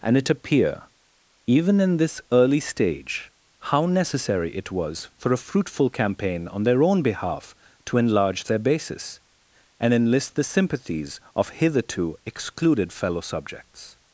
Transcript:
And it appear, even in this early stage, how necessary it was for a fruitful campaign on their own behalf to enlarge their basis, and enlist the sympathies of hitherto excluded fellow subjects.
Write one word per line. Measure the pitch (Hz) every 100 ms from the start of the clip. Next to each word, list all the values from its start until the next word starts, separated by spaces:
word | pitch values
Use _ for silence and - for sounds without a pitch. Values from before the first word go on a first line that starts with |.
And | 104 131
it | 131
appear, | 156 - 143 80 - - _ _ _ _ _ -
even | 127 175 202
in | 190 170
this | 160 - -
early | 123 127 143
stage, | - - 101 69 - - - _ _ _
how | - 143
necessary | 170 185 175 135 - 95 85
it | 95 -
was | 92 78 82 - _
for | 123
a | 123
fruitful | - 196 196 - 131
campaign | - 107 98 98 87 85
on | 101
their | 110 127
own | 165 196
behalf | 131 98 92 78 - - _ _
to | - 123
enlarge | 120 104 98 95
their | - 110
basis, | 117 156 - - - - _ _ _ _ _ _
and | 117
enlist | 120 117 127 -
the | -
sympathies | 143 - 190 143 - 82 71 - -
of | - -
hitherto | - 165 143 - - 82 76 -
excluded | - - - 165 131 87
fellow | - 95 85
subjects. | - 82 73 - - - - - _